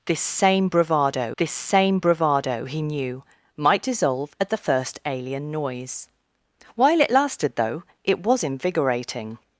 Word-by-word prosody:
This 165 -3 -1
same 190 -1 +3
bravado 150 -8 +1
this 170 -3 -1
same 195 -1 +2
bravado, 145 -8 +1
he 155 +4 -6
knew, 135 -4 -5 0.3
might 150 +7 +3
dissolve 145 - -2
at 195 - 0
the 220 - +1
first 130 -11 -2
alien 135 +1 -5
noise. 130 -4 -6 0.7
While 285 +7 +4
it 285 - +4
lasted, 265 - +1
though, 120 +8 -2 0.2
it 195 - +1
was 250 +2 +3
invigorating. 125 -6 -3
150 Hz, 140 wpm, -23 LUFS, 130-190 Hz, 0.7 s, While